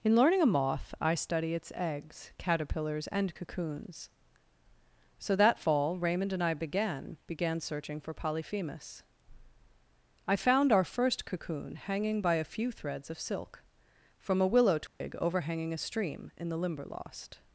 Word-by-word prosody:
In 220 0 +6
learning 320 +11 +7
a 310 - +7
moth 135 - +1
I 160 +1 +3
study 165 0 -1
its 170 - -5
eggs, 155 -3 -5
caterpillars, 155 -3 -1
and 200 -4 -1
cocoons, 170 0 -7 1.1
so 195 - 0
that 210 +4 +7
fall 155 +2 +2
Raymond 175 +3 0
and 180 -2 0
I 165 -1 +3
began 165 0 -3
began 165 0 -1
searching 150 -1 -5
for 160 +2 -8
Polyphemus. 160 +2 -5 1.3
I 195 - +5
found 260 +4 +5
our 190 -3 +7
first 250 +5 0
cocoon 165 -4 -6
hanging 210 +2 0
by 170 -2 +4
a 160 - +1
few 230 +9 -3
threads 145 -6 -7
of 160 - -7
silk, - - -6 0.6
from 190 -1 +1
a 190 - +5
willow 215 -6 +6
twig - - -9
overhanging 165 -1 -1
a 165 - -3
stream 205 -2 -4
in 170 0 -6
the 165 - -2
limberlost. 165 -5 -7
170 Hz, 150 wpm, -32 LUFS, 155-200 Hz, 1.3 s, learning